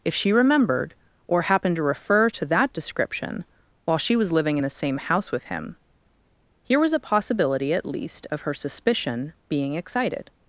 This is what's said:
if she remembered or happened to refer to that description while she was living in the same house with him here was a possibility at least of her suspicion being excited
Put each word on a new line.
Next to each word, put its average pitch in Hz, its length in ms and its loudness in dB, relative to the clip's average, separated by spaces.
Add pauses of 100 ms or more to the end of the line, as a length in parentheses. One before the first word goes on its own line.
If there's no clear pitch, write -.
if 165 120 -2
she - 160 2
remembered 220 640 4 (320)
or 175 160 2
happened 185 340 2
to 160 60 -2
refer 202 480 2
to - 160 -6
that 180 260 2
description - 720 -6 (400)
while 160 120 2
she 233 180 0
was 214 160 0
living 156 260 2
in 143 60 0
the 139 80 -2
same 139 280 -4
house 180 340 -2
with - 140 -4
him 78 320 -8 (880)
here 269 160 2
was 320 140 2
a 294 60 0
possibility 151 760 0
at - 120 -2
least - 440 -8
of 151 120 -6
her 147 120 -4
suspicion 143 800 -4 (140)
being 143 280 -2
excited - 540 -4 (180)